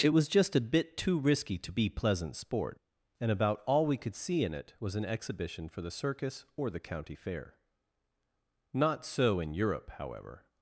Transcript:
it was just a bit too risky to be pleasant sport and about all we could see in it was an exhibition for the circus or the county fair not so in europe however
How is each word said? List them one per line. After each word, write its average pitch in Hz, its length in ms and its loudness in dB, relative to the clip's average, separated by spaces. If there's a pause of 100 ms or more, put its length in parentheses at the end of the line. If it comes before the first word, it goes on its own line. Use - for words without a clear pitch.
it 147 120 6
was 156 160 6
just 196 260 4
a 127 60 8
bit 139 340 0
too 180 240 2
risky 135 380 2
to - 160 -10
be 110 160 4
pleasant 87 440 0
sport - 440 -4 (420)
and 113 100 0
about 107 360 0
all 147 200 4
we 143 120 0
could - 180 -8
see 165 300 0
in 78 80 -2
it 71 260 -10
was 98 140 -4
an 107 100 -2
exhibition 90 640 -6
for - 140 -8
the 85 80 -6
circus - 560 -6 (100)
or 135 140 -2
the 85 100 -6
county 78 360 -8
fair - 400 -8 (1160)
not 147 320 0
so 110 360 2
in 78 160 -4
europe 95 420 -2
however 57 500 -12 (140)